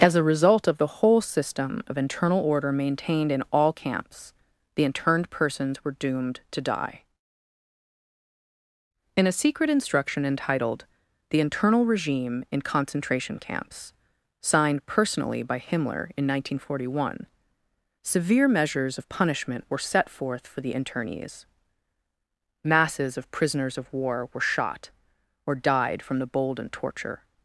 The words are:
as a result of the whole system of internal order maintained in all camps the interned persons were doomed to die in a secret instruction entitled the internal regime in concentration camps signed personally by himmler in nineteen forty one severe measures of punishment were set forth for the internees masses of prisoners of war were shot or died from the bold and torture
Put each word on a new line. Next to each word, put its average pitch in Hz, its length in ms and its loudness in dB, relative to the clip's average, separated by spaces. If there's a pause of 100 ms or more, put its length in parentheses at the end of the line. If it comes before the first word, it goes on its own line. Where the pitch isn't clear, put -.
as 175 140 6
a 165 80 6
result 156 440 6
of 160 120 2
the - 220 0
whole 226 200 8
system - 640 -2
of 135 100 -6
internal 170 460 2
order 143 320 0
maintained 143 580 0
in 135 120 0 (100)
all 151 180 6
camps - 600 -8 (420)
the 151 100 2
interned 165 440 2
persons 139 560 -4
were 139 120 -4
doomed 131 440 -4 (120)
to 139 100 -6
die - 400 -4 (2000)
in 190 120 4
a 185 60 2
secret 294 360 0
instruction 147 560 0
entitled 135 640 -2 (420)
the 156 120 2
internal 214 440 2
regime 139 680 -2
in 143 120 -2
concentration - 760 -4
camps - 540 -10 (480)
signed 151 460 2
personally 127 560 -2
by 127 180 -6
himmler 147 560 -4
in 139 100 -2
nineteen 135 320 -4
forty 139 420 -4
one - 260 -6 (760)
severe 226 460 2
measures 147 480 2
of - 140 -12
punishment 139 580 -2
were - 180 -4
set - 220 2
forth 127 380 -8
for - 160 -12
the 131 100 -4
internees - 720 -8 (1200)
masses 156 540 2
of - 120 -12
prisoners 139 460 -2
of - 160 -10
war 127 400 -4
were - 160 -4
shot - 400 -4 (560)
or 143 100 -2
died 127 460 0
from 131 200 -4
the 127 120 -6
bold 131 260 -2
and - 140 -10
torture - 480 -8 (240)